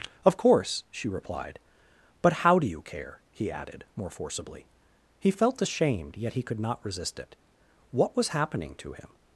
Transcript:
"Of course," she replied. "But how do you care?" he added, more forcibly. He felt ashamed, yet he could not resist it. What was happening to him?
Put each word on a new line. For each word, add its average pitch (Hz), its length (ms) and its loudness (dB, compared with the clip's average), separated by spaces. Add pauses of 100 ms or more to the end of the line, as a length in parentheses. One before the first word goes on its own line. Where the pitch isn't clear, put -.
(240)
"Of 185 100 8
course," 190 540 4
she - 180 -8
replied. 76 520 -6 (640)
"But 170 180 4
how 180 160 8
do 160 80 4
you 80 160 -4
care?" 69 480 -12
he - 220 -4
added, - 340 -10 (100)
more 95 140 -6
forcibly. - 580 -10 (520)
He 196 100 4
felt 226 320 2
ashamed, 120 560 0
yet 110 160 -4
he 131 80 -2
could 117 180 -4
not 113 240 -4
resist 92 360 -8
it. - 160 -14 (560)
What - 240 2
was 240 140 0
happening 110 480 -2
to - 160 -12
him? - 160 -16 (260)